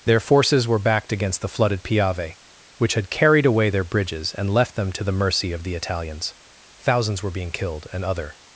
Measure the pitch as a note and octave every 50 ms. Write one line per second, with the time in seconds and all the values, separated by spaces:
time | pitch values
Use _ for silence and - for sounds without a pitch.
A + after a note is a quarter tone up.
0 | _ A#2+ A2+ A2+ - - C#3+ C#3 C3 - D3 C3+ A#2 A2+ A#2 G#2+ G2+ A#2 A2 G#2+
1 | - - A2 G2+ G#2 F#2+ F#2+ - - F#2+ - - A2+ G#2 G2+ F2+ - - G#2+ G#2
2 | G2+ F#2+ F2+ F2+ E2+ D#2+ D#2+ - - - - - - - - - A#2 A2 - B2
3 | F#2+ - - - D#3 D#3 D#3 D3+ C#3+ C#3 A2+ A2 A2 G#2 F#2+ G2 F#2 F2 - G#2+
4 | G2 F2 E2 D#2+ D#2 - - - G2+ G2 G2+ A#2 C3 - - - G2+ F#2+ F#2 -
5 | G2+ G2 F#2+ F#2+ G2 F#2+ - - - F2+ E2+ E2 E2+ F#2 F2 E2 - - F#2 E2+
6 | E2+ D#2+ D#2 D#2 - - - - - - - - - - - - - C3+ B2 B2
7 | A2+ G#2+ G#2+ F2+ - G2 F2 F#2+ F2+ E2+ - - G2+ F2+ D#2 D#2 - - - F#2
8 | F#2 F#2 F#2+ E2+ D#2 D2 - - - - -